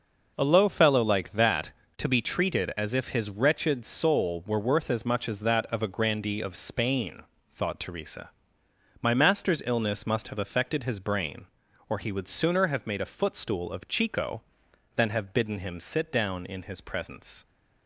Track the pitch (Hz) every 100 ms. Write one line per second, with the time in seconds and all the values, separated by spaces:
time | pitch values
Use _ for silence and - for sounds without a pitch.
0 | _ _ _ - 143 175 202 - 160 135
1 | 110 98 85 101 113 80 - - _ -
2 | 135 127 - - 185 110 87 - 107 127
3 | - 123 104 98 139 160 160 135 110 -
4 | 160 139 90 85 92 107 107 156 - 117
5 | 120 120 - 101 107 113 - 107 107 101
6 | 110 107 104 104 98 - - - 120 135
7 | 92 - - _ _ - 90 80 - 85
8 | 76 - - _ _ _ _ _ _ -
9 | 117 120 160 202 - 160 - 120 107 104
10 | - 110 - 107 98 - - 147 123 101
11 | 101 101 82 - - _ _ _ _ 107
12 | 117 98 92 - 165 180 185 139 - 101
13 | 95 - 202 - - 95 87 92 - -
14 | 226 - 76 - _ _ _ _ _ -
15 | 113 110 98 123 107 101 92 90 - 156
16 | 160 123 104 92 90 92 92 92 - 90
17 | 80 64 - - - _ _ _